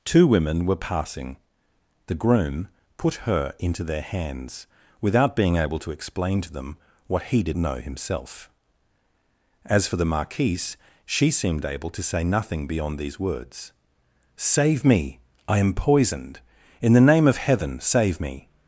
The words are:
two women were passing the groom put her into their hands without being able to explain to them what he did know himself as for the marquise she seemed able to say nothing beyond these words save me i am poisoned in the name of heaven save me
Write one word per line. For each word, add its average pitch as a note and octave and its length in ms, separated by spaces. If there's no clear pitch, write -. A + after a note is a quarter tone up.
two E3+ 240
women E2+ 380
were F2+ 240
passing C#2 480
the F#2+ 80
groom F2 540
put - 320
her C#2+ 300
into F2 240
their D#2 180
hands C2+ 640
without A2+ 360
being F2+ 220
able D#2 200
to D#2+ 140
explain F#2 500
to D#2+ 100
them C#2+ 260
what F2+ 240
he A#2 140
did D#2+ 120
know D#2 200
himself C2 760
as G#2 200
for F#2 120
the E2+ 80
marquise E2+ 720
she - 240
seemed D#2+ 360
able C#2+ 240
to - 120
say E2 220
nothing E2+ 420
beyond D2+ 320
these C#2+ 220
words D2 540
save D3 480
me E2+ 340
i G#2 80
am G2 160
poisoned A#2+ 680
in A#2 140
the C3 200
name D#3+ 140
of B2 80
heaven E2 460
save G#2 400
me C2+ 260